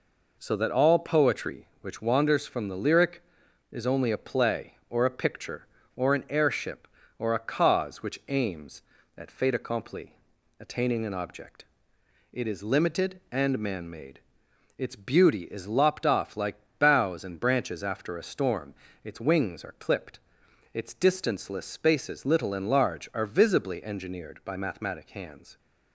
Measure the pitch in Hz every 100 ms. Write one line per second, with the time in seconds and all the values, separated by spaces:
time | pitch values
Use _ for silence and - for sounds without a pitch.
0 | _ _ _ _ - 104 107 98 151 170
1 | 170 160 135 120 85 67 - _ 101 -
2 | 110 131 151 147 - 127 104 92 123 165
3 | 175 - _ _ _ _ _ 123 117 135
4 | 123 107 - 131 117 87 - _ _ 120
5 | 127 127 151 - - 78 - _ _ -
6 | 131 139 - 143 151 - - 76 - _
7 | _ _ 113 113 - - 165 95 73 -
8 | 107 - - 139 117 80 71 - _ _
9 | _ - 82 - 131 120 - 117 - 92
10 | 73 _ _ _ _ _ 110 - 123 117
11 | 110 95 87 - 80 - _ _ _ _
12 | _ _ _ - 113 95 104 139 170 -
13 | 190 190 _ 131 139 127 107 92 85 82
14 | 69 67 _ _ _ _ _ - 131 -
15 | 98 147 185 107 85 98 92 117 151 -
16 | 151 120 80 - 104 - _ _ 147 139
17 | 101 85 92 82 123 127 - 85 98 95
18 | - 85 - - 135 98 71 - - _
19 | 110 - 120 170 107 82 - - - 143
20 | - - _ _ _ _ _ 113 - -
21 | 185 180 - 98 - 95 - - 156 151
22 | - 82 135 160 110 98 98 139 107 82
23 | - 113 107 123 220 165 95 87 107 104
24 | 90 92 78 67 - 95 95 - 101 82
25 | - 104 87 71 - - _ _ _